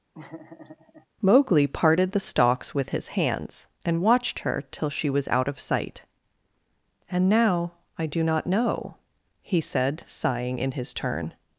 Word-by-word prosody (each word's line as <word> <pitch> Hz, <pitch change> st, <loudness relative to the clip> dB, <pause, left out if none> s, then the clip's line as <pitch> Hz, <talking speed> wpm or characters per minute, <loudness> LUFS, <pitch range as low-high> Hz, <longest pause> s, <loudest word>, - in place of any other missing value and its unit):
Mowgli 195 Hz, -, +6 dB
parted 165 Hz, +6 st, +3 dB
the 200 Hz, -, +1 dB
stalks 125 Hz, -8 st, +1 dB
with 140 Hz, -2 st, -2 dB
his -, -, -3 dB
hands -, -, -3 dB, 0.2 s
and 170 Hz, 0 st, 0 dB
watched 245 Hz, +4 st, +3 dB
her -, -, -3 dB
till 150 Hz, -, -3 dB
she 145 Hz, 0 st, -2 dB
was 140 Hz, 0 st, 0 dB
out 130 Hz, +2 st, +1 dB
of 140 Hz, -1 st, -4 dB
sight. -, -, -3 dB, 1.1 s
"And 180 Hz, +1 st, +2 dB
now 185 Hz, -6 st, +3 dB, 0.2 s
I 160 Hz, -, -2 dB
do 160 Hz, +2 st, -1 dB
not 160 Hz, -1 st, 0 dB
know," 215 Hz, +6 st, -1 dB, 0.5 s
he 175 Hz, -4 st, 0 dB
said, 140 Hz, 0 st, -2 dB
sighing 125 Hz, -4 st, -2 dB
in 135 Hz, 0 st, -1 dB
his 125 Hz, -2 st, -5 dB
turn. -, -, -4 dB
160 Hz, 145 wpm, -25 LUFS, 140-185 Hz, 1.1 s, Mowgli